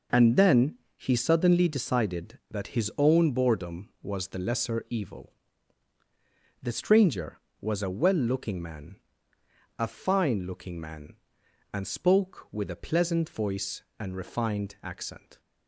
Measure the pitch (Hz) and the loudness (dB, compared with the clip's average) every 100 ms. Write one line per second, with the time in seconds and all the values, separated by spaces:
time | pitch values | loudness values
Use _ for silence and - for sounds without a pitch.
0 | _ 127 117 139 196 123 139 - _ _ | _ 4 6 6 6 6 4 -2 _ _
1 | - 123 - 165 175 175 180 147 - 123 | -2 -2 2 2 4 4 2 -2 -2 0
2 | 104 87 95 - _ 107 - 120 107 - | 0 -4 -8 -18 _ -8 -4 -2 -2 2
3 | 147 165 165 127 127 104 87 85 104 _ | 4 6 4 2 2 2 -2 -8 -12 _
4 | 101 98 - 95 92 117 - 113 - 117 | -6 -6 -4 -4 -4 -4 -4 -4 -4 -6
5 | 95 71 - _ _ _ _ _ _ _ | -6 -12 -16 _ _ _ _ _ _ _
6 | _ _ _ _ _ _ 120 - - 220 | _ _ _ _ _ _ -8 -8 4 6
7 | 196 101 78 - _ _ 107 101 95 95 | 6 2 -8 -12 _ _ -4 -2 -4 0
8 | 175 190 117 131 - 92 82 78 76 95 | 0 2 0 -2 -4 -6 -8 -10 -14 -18
9 | _ _ _ _ _ _ _ - 113 - | _ _ _ _ _ _ _ -6 -6 -4
10 | - 196 165 104 90 90 - 87 78 78 | 0 2 2 0 -4 -8 -8 -8 -8 -10
11 | 73 - _ _ _ _ _ 101 98 - | -14 -20 _ _ _ _ _ -8 -6 -2
12 | 180 190 185 - - 107 90 87 - 165 | 2 2 0 -12 -10 -6 -6 -6 -2 0
13 | 170 165 160 - 104 98 - - _ _ | 0 0 -2 -2 -2 -2 -6 -12 _ _
14 | 98 92 90 - 113 104 101 - 90 90 | -8 -6 -6 -4 -2 -2 -4 -8 -12 -10
15 | - 82 _ - _ _ | -12 -14 _ -20 _ _